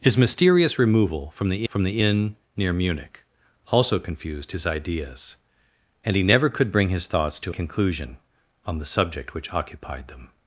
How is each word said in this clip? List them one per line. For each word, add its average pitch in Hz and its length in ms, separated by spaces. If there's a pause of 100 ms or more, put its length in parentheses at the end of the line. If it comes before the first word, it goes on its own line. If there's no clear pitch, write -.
His 117 160
mysterious 170 600
removal 101 500
from 98 200
the 104 200
from 101 200
the 107 200
inn 104 320 (220)
near 92 160
Munich 87 500 (460)
also 117 320
confused 78 500
his 87 160
ideas, 78 720 (680)
and 98 140
he 98 60
never 123 260
could 120 240
bring 101 160
his 92 180
thoughts 76 320
to 90 160
conclusion 82 720 (480)
on 82 100
the 76 80
subject 80 480
which - 220
occupied 67 540
them. 64 240 (140)